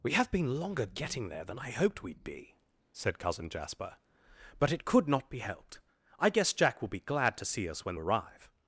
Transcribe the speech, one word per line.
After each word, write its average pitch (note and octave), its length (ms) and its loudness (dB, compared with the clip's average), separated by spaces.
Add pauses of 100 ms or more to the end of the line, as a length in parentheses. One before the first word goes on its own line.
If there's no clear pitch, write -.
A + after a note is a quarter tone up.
"We - 100 0
have A#3+ 180 2
been D3 280 2
longer E3+ 260 -2
getting B2 440 -6
there D#2 160 -8
than F#2 140 -10
I C3 120 -8
hoped E3+ 320 0
we'd - 200 -12
be," - 320 -12 (360)
said - 280 -2
Cousin E2 300 -2
Jasper, - 480 -8 (600)
"but C#3+ 120 4
it E3 140 -4
could A3 220 6
not C#3 220 0
be B2+ 100 -10
helped. - 400 -10 (400)
I G#3 100 6
guess G3+ 240 2
Jack - 280 4
will A2+ 60 -4
be F#2+ 120 -6
glad C#3 380 0
to - 80 -10
see F#2+ 240 -4
us D2+ 160 -8
when F2 120 -4
arrive." F2+ 560 -2 (160)